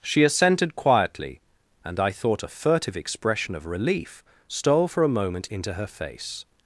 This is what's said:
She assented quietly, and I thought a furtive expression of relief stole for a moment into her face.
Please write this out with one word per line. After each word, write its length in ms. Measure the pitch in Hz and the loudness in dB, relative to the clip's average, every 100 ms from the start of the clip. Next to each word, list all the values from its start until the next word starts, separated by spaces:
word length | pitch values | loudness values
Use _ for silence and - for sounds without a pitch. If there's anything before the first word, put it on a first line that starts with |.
She 220 | - 151 | 0 4
assented 520 | 147 - 180 185 175 | 4 6 4 4 0
quietly, 640 | - 143 117 92 - 69 64 _ _ _ _ | 0 4 4 4 -4 -12 -12 _ _ _ _
and 140 | - - | -8 -2
I 120 | 98 | -2
thought 320 | 98 120 107 | 0 -2 -2
a 40 | 85 | -4
furtive 500 | - 156 160 - 92 | -2 0 2 0 -8
expression 580 | - - 110 107 - | -8 -4 -2 -2 -4
of 100 | 82 | -8
relief 580 | 80 87 117 196 - - _ _ _ | -6 -4 -2 -2 -6 -18 _ _ _
stole 400 | - 147 151 175 | -2 2 4 2
for 160 | - | 2
a 60 | 156 | 2
moment 380 | 117 98 90 - | 2 -2 -4 -8
into 260 | 98 98 | -8 -6
her 140 | 92 104 | -6 -8
face. 580 | - 76 60 - - - _ | -8 -10 -10 -14 -14 -16 _